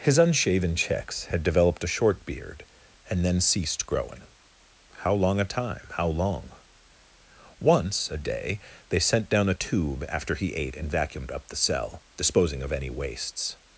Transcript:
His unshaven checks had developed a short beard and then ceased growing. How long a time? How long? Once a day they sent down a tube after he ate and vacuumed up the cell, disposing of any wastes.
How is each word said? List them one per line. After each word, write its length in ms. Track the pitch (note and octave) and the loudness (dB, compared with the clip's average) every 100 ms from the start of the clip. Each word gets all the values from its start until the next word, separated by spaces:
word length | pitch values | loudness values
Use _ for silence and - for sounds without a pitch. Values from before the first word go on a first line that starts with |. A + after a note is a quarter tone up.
His 160 | - C#3 | 6 6
unshaven 580 | E3+ D#3 - F#2 F2 | 6 4 2 2 2
checks 500 | E2 - - - - | 0 0 -2 -4 -12
had 180 | - E2+ | -4 0
developed 400 | E2 E2+ F2 - | 2 6 4 4
a 100 | F2+ | -4
short 320 | - A2+ F#2 | 2 2 2
beard 400 | - - - D#2 - - - - - | -6 -10 -10 -16 -20 -20 -20 -20 -4
and 160 | F#2 | 0
then 160 | F2+ F2+ | 2 2
ceased 460 | - G2+ D#2+ - | 2 0 -2 -4
growing. 380 | - C2+ A1+ A#1+ - - - _ - _ - | -2 -4 -4 -12 -18 -20 -20 _ -20 _ -20
How 180 | - F2 | -6 0
long 260 | G2+ F#2 G2+ | 2 4 2
a 60 | |
time? 400 | G2 - B2 - - | 0 -2 -4 -6 -8
How 160 | - E2+ | -2 0
long? 420 | D#2+ F#2+ D#2 - - - _ _ - - _ - - - - | 2 0 -2 -8 -20 -20 _ _ -20 -20 _ -20 -20 -20 0
Once 500 | C3+ E3 F#2 - - | 4 4 4 -4 -6
a 80 | D2+ | -6
day 440 | C#2+ A1+ G1+ G#2 - - - | -4 -4 -4 -6 -10 -20 -2
they 80 | F2 | 0
sent 320 | - A#2 G#2 | 2 2 2
down 180 | G#2 G2 | 2 4
a 60 | |
tube 540 | F2 - G#2+ D#2 C2+ C#2 | 0 0 0 0 -2 -6
after 280 | D2+ - | -6 -4
he 180 | D2+ F#2 | -2 -2
ate 240 | - C2+ B1+ | -2 -6 -6
and 120 | D2+ | -4
vacuumed 440 | D#2+ D2 - B1+ | -2 -2 -6 -8
up 160 | C#2 - | -10 -10
the 80 | - | -4
cell, 440 | - C2 G#1+ - _ | -2 -2 -4 -10 _
disposing 480 | - - - F2 C#2 | -4 2 4 2 0
of 80 | C2+ | -4
any 180 | C#2+ C2 | -4 -4
wastes. 680 | B1+ C#2 A1+ - - - - _ | -6 -6 -6 -10 -8 -8 -10 _